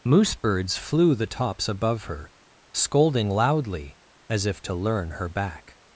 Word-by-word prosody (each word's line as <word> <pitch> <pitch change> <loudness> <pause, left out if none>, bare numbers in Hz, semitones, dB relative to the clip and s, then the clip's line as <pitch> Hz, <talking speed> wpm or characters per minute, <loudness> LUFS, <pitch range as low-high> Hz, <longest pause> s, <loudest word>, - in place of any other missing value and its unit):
Moose 190 - +5
birds 95 -4 -1
flew 165 +1 +3
the 115 -4 -2
tops 125 -2 -3
above 110 +1 -2
her, - - -11 0.4
scolding 140 -8 +3
loudly, 100 - 0 0.3
as 105 -2 0
if 100 - -3
to 95 - -5
learn 95 -2 -2
her 85 +3 -6
back. 95 -2 -7
110 Hz, 150 wpm, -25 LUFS, 95-125 Hz, 0.4 s, Moose